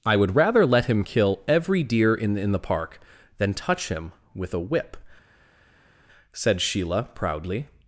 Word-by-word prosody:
"I 110 -2 +4
would 100 -2 +2
rather 220 -2 +6
let 120 -3 +4
him 110 -4 +1
kill 100 -1 +1
every 170 +3 +2
deer 115 -3 +3
in 105 -2 -2
in 100 0 -2
the 95 - -1
Park - - -5 0.3
than 100 -1 -1
touch 180 - -2
him 80 +2 -7 0.2
with 90 -1 -9
a 90 - -2
whip," 85 - -4 1.4
said 90 - 0
Sheila 90 -1 -1
proudly. 90 - -5
105 Hz, 160 wpm, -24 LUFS, 95-125 Hz, 1.4 s, rather